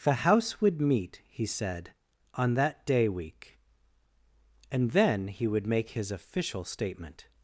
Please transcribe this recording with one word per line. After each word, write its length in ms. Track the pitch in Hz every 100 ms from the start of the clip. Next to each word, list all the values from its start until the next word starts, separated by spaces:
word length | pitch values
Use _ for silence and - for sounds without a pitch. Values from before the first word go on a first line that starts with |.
The 200 | 147 135
House 340 | 165 226 226 -
would 220 | 208 156
meet, 400 | 147 127 90 - _
he 180 | - 107
said, 440 | - 98 87 90 _ _ _ _
on 200 | - 123
that 340 | 120 147 -
day 240 | - 127 113
week, 480 | 90 78 _ - _ _ _ _ _ _ _ _ _ _ _ _
and 200 | 131 120
then 400 | 156 214 104 98
he 180 | 95 117
would 220 | 104 101
make 220 | 113 110
his 200 | 117 98
official 540 | 98 - 185 - 98
statement. 640 | 87 - 101 - 82 - - _